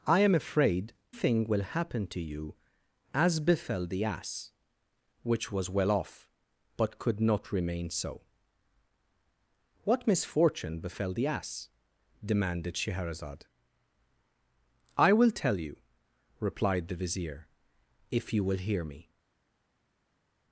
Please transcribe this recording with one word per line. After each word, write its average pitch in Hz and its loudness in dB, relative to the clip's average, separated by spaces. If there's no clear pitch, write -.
I 175 6
am 202 6
afraid 110 2
thing 113 2
will 104 2
happen 120 -4
to - -6
you 78 -6
as 160 2
befell 135 0
the 92 -2
ass, - -6
which 117 -2
was 95 -2
well 98 2
off, - -2
but 110 -2
could 107 -2
not 110 0
remain 87 -2
so." - -8
"What 247 2
misfortune 160 2
befell 92 -4
the 120 0
ass?" - -8
demanded 90 0
Scheherazade. 82 -6
"I 170 6
will 233 6
tell 107 0
you," 76 -8
replied 95 0
the 92 -4
vizier, 82 -6
"if - -4
you 104 2
will 95 0
hear 95 -2
me." 73 -12